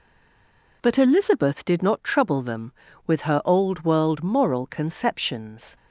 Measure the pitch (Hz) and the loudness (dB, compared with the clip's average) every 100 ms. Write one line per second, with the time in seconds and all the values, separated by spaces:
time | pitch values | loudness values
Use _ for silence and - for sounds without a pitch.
0 | _ _ _ _ _ _ _ _ 240 262 | _ _ _ _ _ _ _ _ 0 4
1 | 262 339 403 381 139 - - 175 190 - | 4 4 4 2 2 0 -2 0 0 -2
2 | - - 254 139 120 113 113 _ - - | -2 0 0 -2 -2 -8 -10 _ -20 -12
3 | - 156 160 147 - 185 190 175 160 160 | -2 -2 2 0 2 2 2 -2 0 2
4 | 160 151 175 254 220 127 131 - 156 - | 2 -2 -2 0 0 -2 -6 -6 -6 -4
5 | 240 - - 120 110 110 - - _ | -4 -4 -6 -6 -12 -16 -20 -20 _